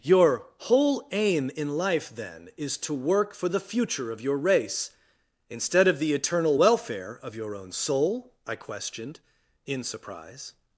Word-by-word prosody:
"Your 180 +5 +5
whole 275 +2 +3
aim 185 -10 +1
in 145 0 -4
life, 165 -3 0
then, 85 -8 -12
is 145 -4 -3
to 155 - -4
work 190 +10 +1
for 180 - -2
the 195 +2 0
future 200 - -3
of 115 -1 -8
your 140 +4 -1
race, 185 +7 +1 0.6
instead 175 +11 +3
of 180 -6 +4
the 155 -1 +1
eternal 155 +1 +2
welfare 135 - +2
of 110 - -11
your 105 -2 -8
own 95 -2 -15
soul?" 235 - -1
I - - -4
questioned, - - -9 0.5
in 135 -2 -4
surprise. - - -10
155 Hz, 155 wpm, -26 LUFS, 130-195 Hz, 0.6 s, Your